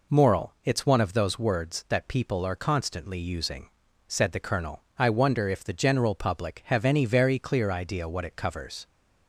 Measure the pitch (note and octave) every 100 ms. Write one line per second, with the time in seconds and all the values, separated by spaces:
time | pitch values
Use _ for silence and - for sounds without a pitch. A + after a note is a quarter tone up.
0 | _ C#3+ C3+ F#2 - _ - A#2 - B2+
1 | G2 A2 G2 - A2+ F2 E2 - - G2+
2 | - B2+ A#2 F#2+ F#2 F#2 - D3 - -
3 | G2 F#2 F2 F2 D#2 C2 - _ _ _
4 | _ - G2+ F#2 - G2 D#2 D2 _ -
5 | B2 A2 C#3 A#2 G2 F#2 - F2 C3+ C3+
6 | A#2 G2 G2 F2 E2 - - A#2+ B2+ D3
7 | A#2+ B2 C3 C3+ - C3+ G2+ F2+ F2+ F#2+
8 | E2 F2+ E2+ - F#2 D#2+ C2 - - _
9 | _ _